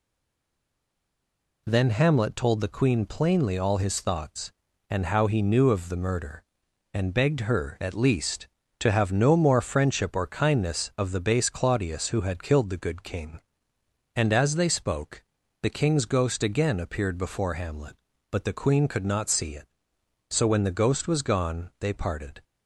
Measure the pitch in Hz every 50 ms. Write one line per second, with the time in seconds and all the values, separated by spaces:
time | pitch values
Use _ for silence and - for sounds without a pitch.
0 | _ _ _ _ _ _ _ _ _ _ _ _ _ _ _ _ _ _ _ _
1 | _ _ _ _ _ _ _ _ _ _ _ _ _ 107 110 120 127 131 107 104
2 | 156 170 156 123 107 120 - - - 120 113 110 107 104 - - 135 131 123 117
3 | 104 - - - 156 - 185 180 143 98 92 92 92 98 101 95 98 98 - -
4 | - 104 90 78 78 - _ - - - _ _ _ _ _ _ _ _ 107 98
5 | 95 85 104 107 110 104 107 110 101 101 107 123 139 135 110 92 87 85 90 87
6 | 90 92 92 87 - 71 - - _ _ _ _ _ _ _ _ _ _ - 104
7 | 95 92 90 123 131 147 156 135 104 107 123 92 71 69 - - 95 92 - 101
8 | 120 139 110 - - - - - - _ _ _ _ _ _ _ - 117 98 110
9 | 104 92 95 98 110 135 160 170 160 139 127 120 - - - 139 139 139 - -
10 | 101 92 - 95 90 - - - 139 151 147 123 92 85 85 - - - _ -
11 | 101 92 92 95 90 107 113 123 - - - - - 127 127 113 92 82 78 78
12 | - - - 113 90 95 90 - - - 143 143 117 92 95 85 - 90 82 87
13 | - - - 87 78 78 80 82 _ _ _ _ _ _ _ _ _ _ _ _
14 | _ _ _ 120 113 107 107 117 143 147 151 165 175 170 - - - 104 82 73
15 | 76 _ - - _ _ _ _ _ _ _ _ - 107 - - 147 151 156 147
16 | 117 - - 131 127 123 - - 117 107 101 143 156 156 113 87 82 - - -
17 | 104 95 90 87 92 - - - 98 90 82 82 90 82 78 76 76 - - _
18 | _ _ _ _ _ _ - 101 - 104 95 - - 139 143 143 147 143 - 107
19 | 92 98 101 107 107 - - - 95 76 71 73 - _ _ _ _ _ _ _
20 | _ _ _ _ _ _ - - 120 110 107 107 101 95 87 - 107 123 139 -
21 | - - 165 151 139 - 107 92 87 82 82 82 87 - _ _ - 101 101 -
22 | - 101 80 76 - 71 - - _ _ _ _ _